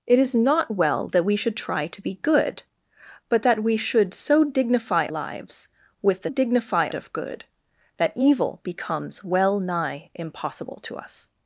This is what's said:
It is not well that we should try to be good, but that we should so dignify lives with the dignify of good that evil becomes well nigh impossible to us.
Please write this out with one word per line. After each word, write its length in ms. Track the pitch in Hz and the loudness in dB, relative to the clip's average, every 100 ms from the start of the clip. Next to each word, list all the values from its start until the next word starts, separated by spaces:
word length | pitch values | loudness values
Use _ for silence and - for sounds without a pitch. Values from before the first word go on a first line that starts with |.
| - | 4
It 120 | 247 | 4
is 160 | 262 | 6
not 400 | 233 240 320 - | 4 4 2 0
well 320 | 196 156 131 - | 0 2 2 0
that 160 | 180 | 0
we 100 | 180 | 2
should 200 | 208 233 | 0 -2
try 320 | 220 - 175 151 | -4 -4 -4 -4
to 140 | - | -6
be 140 | 196 190 | -8 -4
good, 420 | - 311 - - _ _ _ _ - - _ | 2 2 2 -6 _ _ _ _ -20 -20 _
but 140 | 233 | 0
that 200 | 247 220 | 2 2
we 140 | 220 220 | 0 0
should 360 | - 233 190 | 2 2 2
so 300 | - - 302 | -2 2 4
dignify 640 | 294 269 233 240 - 170 147 | 4 2 2 0 0 -2 -2
lives 640 | 156 - - - - - _ _ _ | -6 -8 -10 -12 -12 -12 _ _ _
with 220 | 202 185 | 0 0
the 80 | |
dignify 640 | - 269 247 240 233 175 151 | -2 0 2 0 0 -2 -2
of 180 | - - | -4 -8
good 320 | 160 - - - _ _ _ _ _ | -8 -8 -10 -16 _ _ _ _ _
that 140 | 165 - | -2 2
evil 440 | 277 269 151 - | 2 4 0 -2
becomes 580 | - 175 - 156 143 - | -10 -8 -6 -6 -4 -8
well 380 | 190 180 190 202 | -2 2 2 2
nigh 500 | 180 175 143 143 - | -2 -2 -4 -6 -12
impossible 640 | - 165 - 147 - 156 - | -10 -10 -6 -8 -6 -10 -12
to 140 | - - | -12 -12
us. 320 | - - - _ | -8 -8 -8 _